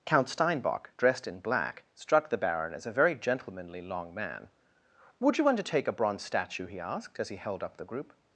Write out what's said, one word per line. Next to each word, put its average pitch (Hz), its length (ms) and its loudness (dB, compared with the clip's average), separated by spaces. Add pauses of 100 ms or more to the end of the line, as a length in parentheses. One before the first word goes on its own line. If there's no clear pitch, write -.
Count 135 220 6
Steinbock, - 680 0
dressed 127 300 4
in 92 120 -8
black, 92 440 -2 (120)
struck - 340 2
the 117 80 0
Baron 82 360 0
as - 120 -10
a 117 60 -4
very 147 240 4
gentlemanly 92 680 -4
long 87 320 -6
man. 90 360 -8 (720)
"Would 262 180 4
you 294 100 4
undertake 196 400 2
a - 40 2
bronze 104 320 0
statue?" 92 420 -2
he 90 140 -10
asked, 113 400 -6
as 107 100 -2
he 104 60 -8
held 95 280 -6
up 87 140 -10
the 85 80 -10
group. 131 280 -8 (220)